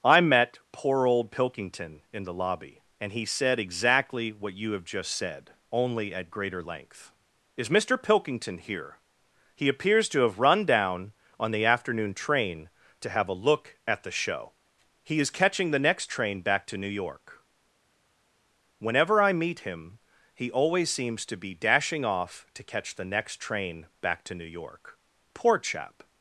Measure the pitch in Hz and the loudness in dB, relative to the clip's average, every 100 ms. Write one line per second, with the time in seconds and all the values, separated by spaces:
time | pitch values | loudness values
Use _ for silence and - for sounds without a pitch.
0 | 139 165 170 127 120 - _ - 139 135 | 8 6 8 6 4 -2 _ -4 0 4
1 | 127 120 110 - 127 - 95 - 82 76 | 4 4 0 -2 -2 -2 -10 -10 -12 -14
2 | _ 107 90 90 92 87 78 - _ _ | _ -10 -8 -4 -4 -4 -8 -20 _ _
3 | 104 113 107 - 131 123 98 87 120 131 | -8 -6 -6 -2 0 0 -2 0 4 4
4 | 131 123 113 104 101 95 110 101 82 98 | 2 -6 -6 -6 -10 -6 -4 -4 -6 -8
5 | 87 - 92 71 - _ _ 117 123 117 | -6 -6 -6 -8 -18 _ _ -2 -2 -2
6 | 104 90 85 107 98 90 82 80 - - | -6 -8 -10 -8 -6 -6 -10 -12 -14 -20
7 | - _ _ _ _ - 117 196 - 254 | -20 _ _ _ _ -10 0 0 2 -2
8 | - 214 - 120 - 90 - 95 71 - | 2 2 2 -8 -8 -10 -8 -8 -10 -18
9 | _ _ _ _ _ _ 143 - 190 220 | _ _ _ _ _ _ 0 2 4 4
10 | 214 143 120 95 135 190 180 113 95 90 | 4 2 2 4 4 6 4 4 2 -4
11 | 98 _ _ _ 113 107 110 120 - 113 | -10 _ _ _ -2 2 4 4 2 -2
12 | 104 98 - 143 101 80 78 _ _ _ | -2 -4 0 0 0 -6 -14 _ _ _
13 | 120 110 95 92 120 147 - _ - 104 | -4 -2 -2 0 2 0 -2 _ -4 -4
14 | - - - 73 55 _ _ _ _ _ | -4 -6 -4 -6 -8 _ _ _ _ _
15 | - 156 139 - 190 - 175 143 147 185 | -4 0 0 2 2 2 0 2 2 0
16 | - - 107 98 90 98 - 98 98 101 | -4 -2 -2 -2 0 0 0 -8 -6 -4
17 | 87 67 - - _ _ _ _ _ _ | -6 -10 -20 -20 _ _ _ _ _ _
18 | _ _ _ _ _ _ _ _ 107 123 | _ _ _ _ _ _ _ _ 0 2
19 | 170 214 202 175 170 165 101 85 80 104 | 4 4 4 2 -2 -4 -10 -10 -12 -20
20 | _ _ _ _ 123 120 156 180 165 - | _ _ _ _ -4 0 2 2 0 -2
21 | 120 113 - 98 95 87 107 135 - 156 | -4 -6 -8 -10 -10 -2 2 2 2 -2
22 | 120 92 90 - _ - - 110 - - | 0 0 -2 -8 _ -20 -6 -6 -6 -10
23 | 92 104 - - - 104 92 82 82 _ | -4 -4 -4 -12 -6 -4 -4 -6 -16 _
24 | 90 85 - 90 82 82 76 - - - | -4 -4 -6 -12 -10 -12 -12 -16 -20 -20
25 | _ _ _ - 240 208 - 80 50 _ | _ _ _ 2 2 4 0 -8 -10 _
26 | - _ | -20 _